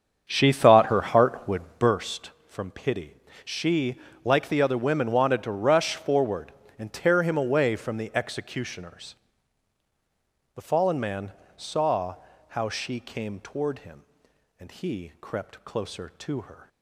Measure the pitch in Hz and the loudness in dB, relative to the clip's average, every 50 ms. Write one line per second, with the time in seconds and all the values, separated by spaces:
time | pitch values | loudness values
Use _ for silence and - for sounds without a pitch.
0 | _ _ _ _ _ - - - 135 139 135 - - 120 110 110 110 - 113 98 | _ _ _ _ _ -8 0 4 4 4 4 8 8 10 10 10 8 6 0 0
1 | - - - 117 120 131 - - - - 98 87 85 - - _ 120 120 107 90 | 0 4 6 6 6 6 2 -6 -6 -4 -4 -4 -6 -10 -4 _ 2 2 4 2
2 | - - - - - - - _ _ _ - - 98 92 - - - 139 117 95 | -4 -10 -12 -12 -14 -18 -20 _ _ _ -10 -10 -10 -10 -12 -6 -4 -4 -4 -4
3 | 80 71 - _ _ - - - - - - - - 160 175 160 135 123 127 - | -8 -14 -20 _ _ -20 -20 -20 -14 -12 -10 -4 -2 0 0 0 0 -2 -6 -8
4 | - - - - _ 117 135 151 - - 160 143 139 131 127 120 117 143 156 151 | -16 -20 -20 -8 _ 2 2 2 2 0 0 2 2 2 2 0 0 0 0 0
5 | 123 113 113 123 131 135 131 117 - 120 101 98 104 135 156 160 160 - - - | 0 2 2 2 4 4 2 0 -2 -6 -6 0 2 4 4 4 2 -2 -8 -6
6 | - - 139 139 135 110 101 85 78 - - - _ - _ - 110 107 - - | -2 0 2 2 2 0 -2 -6 -6 -12 -20 -20 _ -20 _ -14 -14 -12 -12 0
7 | - 170 175 180 170 165 160 151 135 120 135 156 143 120 110 101 - 123 110 110 | 2 2 2 4 2 0 -2 -2 0 0 2 2 2 2 0 -2 -6 -6 -6 -6
8 | 110 - - 120 120 - - - - - - 131 120 - - 92 87 85 - - | -8 -2 -4 -4 -4 -4 -10 -12 -12 -8 -8 -8 -8 -8 -10 -14 -16 -16 -18 -20
9 | - - - _ _ _ _ _ _ _ _ _ _ _ _ _ _ _ _ _ | -20 -20 -20 _ _ _ _ _ _ _ _ _ _ _ _ _ _ _ _ _
10 | _ _ _ _ _ _ _ _ _ _ _ - - - 151 160 185 190 170 139 | _ _ _ _ _ _ _ _ _ _ _ -20 -4 -2 0 2 2 2 0 -2
11 | 117 104 98 98 98 98 - - - _ _ - - - - 156 156 156 123 98 | -4 -4 -4 -6 -8 -10 -14 -20 -20 _ _ -16 -16 -6 -2 0 0 2 0 0
12 | 90 92 92 - - - - _ _ _ - 120 113 107 - - - - 127 117 | -2 -6 -10 -14 -20 -20 -20 _ _ _ -6 -4 -4 -4 -4 -8 -6 -6 -8 -8
13 | - - - 123 110 107 101 92 - - - 143 147 147 135 - - 87 78 69 | -8 -10 -10 -8 -8 -8 -8 -10 -14 -12 -8 -6 -6 -6 -6 -8 -14 -20 -20 -20
14 | _ _ _ _ _ _ _ _ _ _ _ _ 90 85 - - - 185 123 95 | _ _ _ _ _ _ _ _ _ _ _ _ -20 -18 -14 -10 -8 -6 -6 -6
15 | 87 78 _ _ - - - 104 95 - - - _ - - 117 98 - - - | -10 -14 _ _ -14 -8 -8 -8 -8 -10 -20 -20 _ -6 -6 -6 -6 -6 -10 -14
16 | 90 80 _ _ - - 147 127 - - - - - _ _ _ | -14 -16 _ _ -10 -8 -8 -8 -8 -12 -20 -20 -20 _ _ _